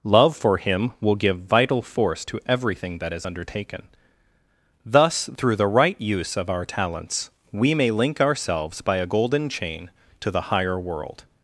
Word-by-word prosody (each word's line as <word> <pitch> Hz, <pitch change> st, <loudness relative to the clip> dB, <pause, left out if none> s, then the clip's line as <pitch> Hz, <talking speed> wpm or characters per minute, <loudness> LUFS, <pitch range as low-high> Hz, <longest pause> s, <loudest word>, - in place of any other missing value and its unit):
Love 110 Hz, +9 st, +7 dB
for 95 Hz, -, +2 dB
Him 100 Hz, +7 st, -1 dB
will 105 Hz, -1 st, +2 dB
give 100 Hz, -3 st, +1 dB
vital 120 Hz, +6 st, +3 dB
force -, -, -2 dB
to -, -, -7 dB
everything 110 Hz, -8 st, -1 dB
that 85 Hz, 0 st, -6 dB
is 85 Hz, +2 st, -7 dB
undertaken. 95 Hz, +3 st, -8 dB, 1.0 s
Thus 145 Hz, +8 st, +5 dB
through 125 Hz, -4 st, +1 dB
the 105 Hz, -1 st, +2 dB
right 130 Hz, -, +4 dB
use 105 Hz, -6 st, -3 dB
of 100 Hz, -3 st, -3 dB
our 90 Hz, -2 st, -3 dB
talents, 85 Hz, -3 st, -4 dB, 0.2 s
we 125 Hz, +9 st, +2 dB
may 130 Hz, -6 st, +3 dB
link 125 Hz, +7 st, 0 dB
ourselves 90 Hz, -, 0 dB
by 95 Hz, -1 st, 0 dB
a 90 Hz, -1 st, -2 dB
golden 120 Hz, +10 st, 0 dB
chain 90 Hz, -, -6 dB, 0.3 s
to -, -, -3 dB
the -, -, -3 dB
higher 90 Hz, -2 st, 0 dB
world. 90 Hz, -1 st, -8 dB
105 Hz, 170 wpm, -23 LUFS, 90-125 Hz, 1.0 s, Love